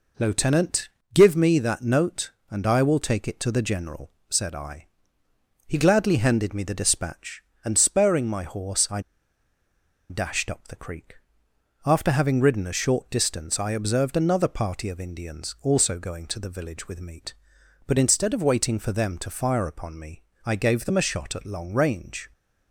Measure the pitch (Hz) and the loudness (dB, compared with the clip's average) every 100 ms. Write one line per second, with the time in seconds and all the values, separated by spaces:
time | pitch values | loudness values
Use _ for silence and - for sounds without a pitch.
0 | _ - 113 101 131 151 185 - - _ | _ -4 -2 0 2 2 2 -4 -8 _
1 | _ - 202 160 165 160 117 110 120 131 | _ 8 8 8 4 4 2 -2 2 2
2 | 175 - - _ _ 101 101 123 139 151 | 2 -4 -12 _ _ -2 2 4 4 2
3 | - 110 - - 123 120 107 95 85 71 | 0 -2 -2 -4 -2 0 0 -4 -4 -12
4 | - _ _ - 92 78 73 73 - _ | -16 _ _ -4 -4 -8 -10 -14 -18 _
5 | _ _ _ _ _ _ - 156 160 214 | _ _ _ _ _ _ -6 2 4 4
6 | 208 147 123 117 104 101 98 101 101 - | 4 2 4 2 0 -4 -6 -2 0 0
7 | 85 - - - _ _ 113 107 - 190 | -4 -10 -16 -18 _ _ -4 0 2 4
8 | 202 165 117 104 87 104 95 95 - 101 | 4 2 0 -4 -6 -8 -6 -2 -2 -4
9 | - _ _ _ _ _ _ _ _ _ | -8 _ _ _ _ _ _ _ _ _
10 | _ 87 90 - - - - - - 82 | _ -6 -4 -4 -4 -10 -12 -14 -12 -12
11 | _ - _ _ _ _ _ _ 139 160 | _ -20 _ _ _ _ _ _ 0 2
12 | - 135 139 131 135 110 90 87 - 127 | 2 2 2 4 4 2 -4 -2 0 0
13 | - 123 - 87 80 - 104 110 107 120 | -2 -2 -2 -4 -8 -4 -4 -2 0 0
14 | 135 165 165 180 170 - 104 90 101 87 | 2 2 2 2 0 0 -4 -2 -8 -8
15 | 90 85 82 78 78 - 135 139 - 87 | -10 -10 -10 -10 -12 -6 0 2 2 -2
16 | 90 85 82 - 101 90 85 80 - 87 | -6 -10 -10 -8 -8 -8 -10 -12 -12 -12
17 | 87 80 - - _ _ _ _ - 131 | -12 -14 -16 -18 _ _ _ _ 0 2
18 | 131 - 208 240 147 127 - 110 - 104 | 4 2 0 2 2 2 0 -2 -2 -2
19 | 107 87 - - 127 127 87 - 85 80 | -2 -4 -10 -4 0 0 -2 -6 -12 -12
20 | 78 87 _ _ - 107 117 117 - 190 | -14 -16 _ _ -6 0 2 2 0 0
21 | - 95 - - 101 98 87 110 156 95 | 0 -4 -8 -10 -8 -10 -4 0 0 0
22 | - - - _ _ _ _ | -8 -14 -14 _ _ _ _